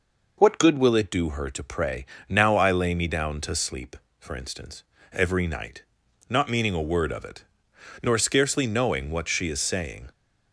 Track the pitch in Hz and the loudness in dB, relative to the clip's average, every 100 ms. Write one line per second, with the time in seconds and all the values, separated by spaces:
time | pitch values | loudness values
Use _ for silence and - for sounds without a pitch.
0 | _ _ _ _ 214 - 165 143 127 113 | _ _ _ _ 6 8 4 6 4 4
1 | 98 90 80 69 69 - 71 - 76 64 | 2 0 -2 -2 -6 -8 -10 -4 -4 -4
2 | 64 - - 98 107 101 95 90 90 87 | -12 -20 -2 2 4 4 4 4 0 0
3 | 85 82 78 76 73 82 - 67 64 - | -2 -2 -4 -6 -6 -4 -6 -8 -12 -18
4 | _ _ - 64 67 - - - _ _ | _ _ -12 -12 -10 -14 -14 -18 _ _
5 | _ - 87 92 87 73 55 - _ _ | _ -2 0 0 -2 -6 -10 -16 _ _
6 | _ _ _ 123 110 117 110 87 78 85 | _ _ _ -4 0 -2 0 -2 -2 0
7 | 78 58 - - _ _ _ _ - - | -2 -4 -10 -18 _ _ _ _ -20 -6
8 | 123 113 - 139 139 - 123 110 123 69 | 0 0 2 2 2 0 0 0 0 -2
9 | 69 82 82 - 85 69 - 95 73 53 | -2 -4 -4 -4 -4 -4 -4 -4 -6 -12
10 | 58 _ _ _ _ | -18 _ _ _ _